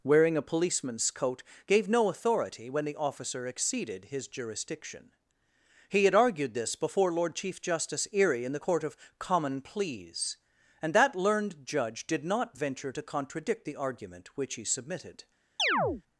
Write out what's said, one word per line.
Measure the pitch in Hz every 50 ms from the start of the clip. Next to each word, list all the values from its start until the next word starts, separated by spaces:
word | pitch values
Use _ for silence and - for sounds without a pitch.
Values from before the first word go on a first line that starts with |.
| _
Wearing | 131 147 156 160 165 165
a | 151
policeman's | 131 - 170 165 175 180 - - - 131 117 113 - -
coat | - - 143 127 127 - - - - - _
gave | - 190 220 208
no | 185 226 240 220 196
authority | 160 - - 233 233 180 117 95 - - 110 127
when | 131 151 147
the | 147 143
officer | - 151 139 127 - 131 - - 131 123
exceeded | 127 123 - - - - 247 202 113 95 92 95
his | - 139 135 120
jurisdiction. | - - 139 120 113 107 - - - 160 151 - - - - - - _ _ _ _ _ _ _ _ _ _ _ _ _ - - _
He | - 202 196
had | 190 175
argued | 202 240 254 190 147 143 127 104
this | 120 113 - -
before | - 160 156 - 196 196 180
Lord | 170 170 170 170 -
Chief | - - 190 175 -
Justice | - 180 170 156 - - 156 143 - -
Erie | - 196 196 175 135 117 123
in | 127 143
the |
Court | 143 - - 180 160
of | 156 143 - _ - - _
Common | _ - - 185 170 151 139 135 135
Pleas, | 135 - - 208 202 170 127 101 87 85 85 - - - - _ _ _ _ _ _ _ _ _
and | - 160
that | 151 208 262 269 240
learned | 190 180 208 214 214 208 208 165 147 131
judge | - 143 147 120 113 117 - -
did | - 160 147
not | 139 170 196 233 240 - -
venture | 123 147 139 131 - - 135
to | 120 151
contradict | 147 - - 143 139 - - 165 156 - 147 - _
the | 156 139
argument | 110 143 135 123 107 107 92 87 90 90 - _
which | - 139 - -
he | - 107
submitted. | - - 135 117 147 185 160 - 98 - - - _ _ _ _ _ _ - - - - 906 679 440 302 208 _ _ _